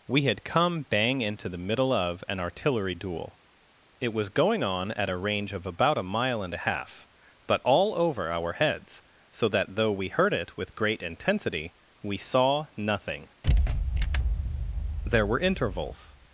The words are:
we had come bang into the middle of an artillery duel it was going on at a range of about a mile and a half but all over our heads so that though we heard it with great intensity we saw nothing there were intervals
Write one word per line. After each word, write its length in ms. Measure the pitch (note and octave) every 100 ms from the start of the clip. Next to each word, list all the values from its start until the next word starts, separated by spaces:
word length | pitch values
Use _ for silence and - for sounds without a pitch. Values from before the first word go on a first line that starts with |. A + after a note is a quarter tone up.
| -
we 160 | C3
had 200 | C#3 G2+
come 400 | - E3 F3 E3+ C3+
bang 320 | G#2 A2 C3+
into 260 | G#2 G#2+ G2
the 120 | F2
middle 340 | F#2 A2 C3
of 300 | A#2 F2+ F2 -
an 120 | F#2+
artillery 560 | F2 - D3+ A#2+ F#2+
duel 420 | F2 F#2+ E2 D#2+ - _ _ _ _ _ _
it 140 | A#2+
was 160 | A2 G2+
going 340 | - F3 A3
on 280 | A2 F#2 G2
at 180 | - G2
a 60 | F2+
range 360 | G2+ G#2 G2+
of 140 | G2 F#2
about 300 | F2 C3+ D3
a 60 |
mile 380 | F#2 G#2+ B2+ A#2
and 120 | F2+
a 100 | -
half 440 | A#2 D#2 - - - - - -
but 160 | - G2+
all 320 | A#2+ D3 G3+
over 360 | F3+ E3+ A2+ E2
our 220 | E2+ E2+
heads 500 | - D#3 E2 - - - - _
so 160 | - A2+
that 260 | G2 F2+
though 160 | G2+ A2
we 160 | G2 F#2
heard 260 | - G3
it 240 | B2+ E2+ -
with 180 | F#2+
great 280 | - G#2+ A2
intensity 720 | F2 E2 - G#3 - E2+ D#2+ _ _ -
we 160 | G#2 G2
saw 480 | - C3 C3 C#3+ D3+ - G#2
nothing 420 | G2+ - C#2+ C#2+ _ - - - - - - - - - - - - - - - -
there 220 | - A2+ G#2
were 140 | A#2+
intervals 760 | F3+ F#3 A#2 E2+ C2+ - - - -